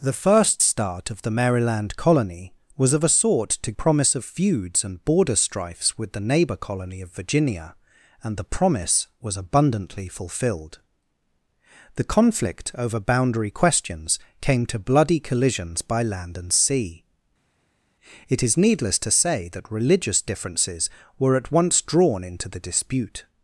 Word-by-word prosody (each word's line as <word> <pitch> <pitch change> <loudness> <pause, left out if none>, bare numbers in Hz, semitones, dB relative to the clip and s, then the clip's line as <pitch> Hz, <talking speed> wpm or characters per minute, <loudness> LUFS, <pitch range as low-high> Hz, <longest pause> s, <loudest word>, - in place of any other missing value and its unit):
The 135 0 -3
first 210 +2 +5
start 95 0 +1
of 105 -3 -12
the 115 - -4
Maryland 120 -3 -1
colony 95 - 0 0.2
was 130 +1 +3
of 155 +1 +1
a 165 - +3
sort 220 +8 +4
to 115 - -2
promise 145 -2 +3
of 130 - -7
feuds 155 - -1
and 95 -5 -12
border 155 - +2
strifes 90 -3 0
with 110 - -10
the 100 0 -7
neighbor 160 +8 +1
colony 95 -2 -10
of 90 -1 -16
Virginia, 100 - -3 0.5
and 110 -2 -7
the 100 -4 -11
promise 165 - +1
was 105 -3 -6
abundantly 100 - -1
fulfilled. 90 -2 -6 1.1
The - - -2
conflict 220 0 0
over 120 -2 -4
boundary 115 -1 -1
questions 85 - +1 0.2
came 125 -4 0
to 115 -1 -6
bloody 155 - +3
collisions 120 -11 -2
by 115 +6 -3
land 95 -6 -7
and 90 0 -9
sea. 95 - +2 1.3
It 130 - 0
is 120 -3 +3
needless 215 +5 +3
to - - -5
say 150 - +3
that 95 +4 -14
religious 115 - +2
differences 85 -3 -2 0.3
were 130 0 +2
at 130 +1 -5
once 170 +1 +4
drawn 155 - +2
into 90 +1 -10
the 90 -1 -13
dispute. 100 +6 -4
115 Hz, 150 wpm, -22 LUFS, 95-140 Hz, 1.3 s, first